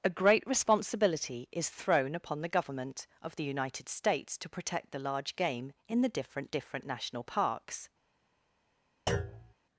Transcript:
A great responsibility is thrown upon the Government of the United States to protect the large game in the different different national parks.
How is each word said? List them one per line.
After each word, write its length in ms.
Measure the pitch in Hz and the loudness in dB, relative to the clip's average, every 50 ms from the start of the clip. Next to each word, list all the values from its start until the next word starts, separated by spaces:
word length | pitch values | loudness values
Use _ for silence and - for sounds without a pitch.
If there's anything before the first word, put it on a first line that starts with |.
| - | 2
A 60 | 190 | 0
great 340 | 170 - 190 202 220 220 - | 0 6 6 8 8 6 4
responsibility 1000 | 247 269 - - - 214 208 214 - - 208 214 185 165 151 - - 127 120 - _ | 0 0 2 4 4 4 4 4 -4 2 4 4 4 4 0 -4 -6 -6 -8 -8 _
is 180 | - 170 156 - | -4 -4 -4 -4
thrown 460 | - - - - 175 147 131 135 156 | -6 -4 2 4 6 6 6 2 -2
upon 260 | 170 - - 151 151 | -6 -4 -4 -4 -4
the 80 | 160 | -2
Government 580 | 170 - 180 - - 139 131 127 135 131 - - _ _ _ | 2 2 0 0 2 -6 -6 -6 -6 -8 -12 -14 _ _ _
of 140 | - 165 - | -12 -10 -6
the 80 | - 156 | -4 -4
United 460 | 143 139 139 131 135 - - - - | -2 -2 -2 -2 -4 -4 -10 -12 -10
States 480 | - - - 220 170 139 - - - | -12 0 2 2 2 2 -2 -8 -10
to 120 | - - 160 | -10 -10 -10
protect 440 | - 185 - - 180 - - _ - | -8 -8 -6 -4 -4 -4 -4 _ -8
the 60 | 143 | -6
large 360 | 135 139 139 139 135 - - | -4 -2 -4 -2 -4 -6 -2
game 380 | - 180 160 127 120 127 135 - _ _ - | 0 0 0 0 -2 -6 -8 -12 _ _ 0
in 140 | 226 240 254 | 2 2 2
the 60 | 254 | 2
different 420 | - 143 127 - - 143 139 - | 0 -2 -4 -4 -6 -8 -6 -2
different 340 | - 143 - - - 131 - | -4 -4 -4 -4 -8 -8 -6
national 400 | 143 131 123 - - - 120 117 | -6 -6 -6 -6 -6 -6 -8 -8
parks. 640 | - - 208 190 127 113 - _ - - - - - _ _ _ _ _ _ _ _ _ _ _ _ _ _ _ _ _ _ _ _ _ _ _ - 120 - - - - - - - _ _ _ _ _ | -2 0 2 2 2 0 -2 _ -12 -12 -12 -14 -18 _ _ _ _ _ _ _ _ _ _ _ _ _ _ _ _ _ _ _ _ _ _ _ 2 2 2 0 -4 -10 -16 -20 -20 _ _ _ _ _